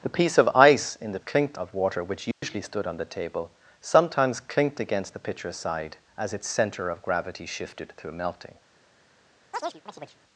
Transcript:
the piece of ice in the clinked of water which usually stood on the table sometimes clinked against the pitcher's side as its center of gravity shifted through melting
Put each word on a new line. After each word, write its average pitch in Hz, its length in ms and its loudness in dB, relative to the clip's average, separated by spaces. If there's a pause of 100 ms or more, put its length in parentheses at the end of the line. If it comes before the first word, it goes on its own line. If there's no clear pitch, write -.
the 139 60 -4
piece 170 300 4
of 120 160 6
ice 131 440 8
in 110 120 -8
the 95 80 -6
clinked 143 400 0
of 90 160 -8
water 92 300 -2
which 92 240 -6
usually - 340 -6
stood 98 240 -6
on 87 120 -6
the 85 80 -6
table 85 480 -8 (280)
sometimes 143 600 2
clinked 143 400 -2
against 101 320 -4
the - 80 -14
pitcher's - 340 -8
side 80 440 -8 (200)
as 104 140 -6
its - 160 -10
center 104 400 -2
of 87 120 -6
gravity 90 460 -4
shifted - 500 -12
through 78 160 -12
melting 87 420 -8 (1800)